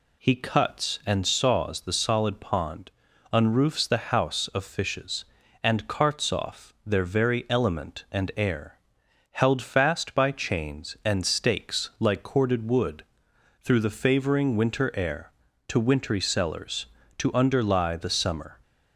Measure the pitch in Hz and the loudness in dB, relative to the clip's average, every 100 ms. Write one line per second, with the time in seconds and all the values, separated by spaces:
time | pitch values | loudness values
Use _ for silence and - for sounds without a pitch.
0 | _ _ - 123 - 147 - - - - | _ _ 0 0 2 2 2 -2 -8 -6
1 | - 101 92 - 131 101 80 - - - | 0 0 0 0 2 2 0 -6 -6 -4
2 | - 110 107 104 - 95 80 82 92 _ | 0 0 0 -4 -2 -2 -2 -8 -16 _
3 | _ _ _ 113 110 117 147 - - 113 | _ _ _ 2 4 4 2 0 -2 -2
4 | - 117 82 - - 98 - - 98 - | 0 0 0 -4 -4 -6 -6 -6 -6 -6
5 | - - - _ _ _ 113 110 107 - | -8 -10 -10 _ _ _ 0 0 -4 0
6 | 151 147 - 92 - - - _ 107 98 | 0 0 -4 -4 -6 -12 -20 _ -2 0
7 | 90 107 117 120 - 123 117 82 76 - | 0 0 0 0 -2 0 0 -2 -8 -14
8 | - 101 95 - 104 76 76 _ _ _ | -6 -4 -4 -2 -2 -2 -10 _ _ _
9 | _ _ _ - 131 131 - 135 143 165 | _ _ _ 2 2 2 2 2 4 0
10 | - - 135 139 - 87 76 73 78 - | -2 0 0 0 -4 -2 -4 -10 -14 -6
11 | 107 98 90 - 123 90 - - - _ | -2 0 0 0 0 -2 -4 -8 -8 _
12 | 110 98 - 139 131 120 110 123 85 76 | 0 0 -2 0 2 0 0 0 0 -6
13 | - _ _ _ _ _ - 120 107 - | -20 _ _ _ _ _ 2 2 2 0
14 | 131 135 135 143 139 107 113 - 135 - | 2 2 2 2 2 2 2 0 -2 0
15 | 87 76 - _ _ _ - 127 113 135 | -4 -4 -12 _ _ _ -2 0 2 0
16 | - 104 - - 85 - - - - _ | 0 -2 0 0 -2 -4 -8 -10 -10 _
17 | _ - 139 123 131 131 107 95 85 85 | _ -4 0 2 4 4 4 2 2 -2
18 | 87 - 92 80 - - _ _ _ | -4 -2 -2 -4 -8 -18 _ _ _